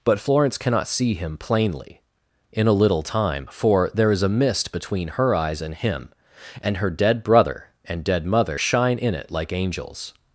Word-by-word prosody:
But -, -, +3 dB
Florence 140 Hz, -2 st, +2 dB
cannot 125 Hz, -3 st, 0 dB
see 125 Hz, -3 st, 0 dB
him 80 Hz, -5 st, -7 dB
plainly, 110 Hz, 0 st, -2 dB, 0.5 s
in 110 Hz, 0 st, +1 dB
a 110 Hz, -, +6 dB
little 100 Hz, -6 st, +3 dB
time, 80 Hz, -, -2 dB
for 100 Hz, -5 st, +2 dB
there 110 Hz, 0 st, +3 dB
is 100 Hz, -1 st, +1 dB
a 95 Hz, -, +3 dB
mist 120 Hz, -3 st, +1 dB
between 85 Hz, 0 st, -5 dB
her 125 Hz, +10 st, +1 dB
eyes 80 Hz, -1 st, -2 dB
and 80 Hz, 0 st, -8 dB
him, 80 Hz, -, -4 dB, 0.5 s
and 100 Hz, -2 st, -2 dB
her 100 Hz, -1 st, -1 dB
dead 110 Hz, +7 st, +1 dB
brother 115 Hz, 0 st, +4 dB, 0.2 s
and 85 Hz, -2 st, -7 dB
dead 90 Hz, -3 st, -1 dB
mother 115 Hz, +4 st, +1 dB
shine 125 Hz, -1 st, +2 dB
in 120 Hz, -3 st, -1 dB
it 75 Hz, -1 st, -9 dB
like 80 Hz, +1 st, -5 dB
angels. 90 Hz, -1 st, -5 dB
100 Hz, 185 wpm, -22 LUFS, 85-115 Hz, 0.5 s, a